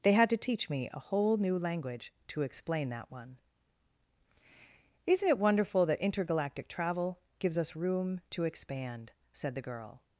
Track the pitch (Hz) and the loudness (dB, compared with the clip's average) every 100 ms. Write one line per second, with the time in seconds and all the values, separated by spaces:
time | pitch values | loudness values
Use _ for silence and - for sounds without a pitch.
0 | 202 208 233 226 - 226 - 139 123 - | 6 6 6 4 0 -2 -2 -4 -4 -10
1 | - 196 208 220 190 180 170 170 135 120 | -2 2 2 2 2 0 0 -2 -4 -8
2 | - _ - 151 139 - - 160 135 120 | -12 _ -8 -4 -2 -2 -2 -2 -2 -6
3 | - 131 120 127 _ _ _ _ _ _ | -10 -14 -16 -20 _ _ _ _ _ _
4 | _ _ _ _ - - - - _ _ | _ _ _ _ -20 -20 -20 -20 _ _
5 | - 370 392 226 208 208 202 190 170 151 | 2 4 4 4 4 4 2 2 2 2
6 | 202 202 175 160 143 - - - 170 175 | 0 -2 0 0 -2 -6 -10 -4 -2 0
7 | 180 180 _ _ 185 165 160 156 180 185 | -2 -4 _ _ -2 0 -2 -2 -2 0
8 | 185 185 _ - 165 - - 135 127 120 | -2 -4 _ -4 -2 -4 -6 -6 -6 -8
9 | 113 _ _ - 143 127 127 120 107 113 | -14 _ _ -6 -4 -4 -8 -10 -12 -18
10 | _ | _